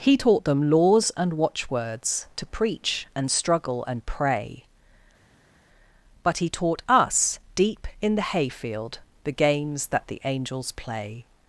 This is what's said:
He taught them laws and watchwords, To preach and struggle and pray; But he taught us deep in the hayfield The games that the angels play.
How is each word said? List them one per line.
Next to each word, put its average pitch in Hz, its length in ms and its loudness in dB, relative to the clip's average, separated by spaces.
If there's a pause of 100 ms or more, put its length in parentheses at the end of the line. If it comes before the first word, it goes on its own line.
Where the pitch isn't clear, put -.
He 277 160 6
taught 233 300 4
them 147 240 2
laws 180 480 6
and 175 160 0
watchwords, 120 920 -4 (120)
To - 80 -8
preach - 680 -4
and 135 160 -2
struggle 147 540 0
and 120 220 -6
pray; 120 580 -4 (1600)
But 170 140 0
he 170 120 -2
taught 165 380 -2
us - 540 2 (160)
deep 202 320 0 (120)
in 214 140 2
the 208 80 0
hayfield 117 800 -4 (240)
The 147 80 -4
games 147 560 0
that - 180 -2
the - 160 -10
angels 131 480 -4
play. 110 560 -10 (220)